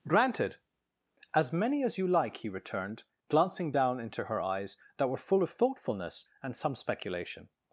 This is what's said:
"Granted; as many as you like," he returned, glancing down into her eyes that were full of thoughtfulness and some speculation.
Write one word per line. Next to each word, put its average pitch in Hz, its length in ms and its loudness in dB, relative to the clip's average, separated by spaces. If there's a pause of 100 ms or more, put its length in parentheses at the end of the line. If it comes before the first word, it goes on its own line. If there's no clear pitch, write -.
"Granted; 185 480 4 (800)
as 156 180 4
many 254 300 0
as 233 160 -2
you 185 80 0
like," 160 300 2
he 110 120 -6
returned, 98 540 -6 (260)
glancing 165 420 2
down 131 300 2
into 117 260 -6
her 107 160 -2
eyes 95 360 -2 (200)
that 135 120 2
were 170 80 -2
full 196 260 2
of 160 60 0
thoughtfulness 110 760 -2 (160)
and 131 140 -8
some 139 220 -4
speculation. 92 720 -6 (240)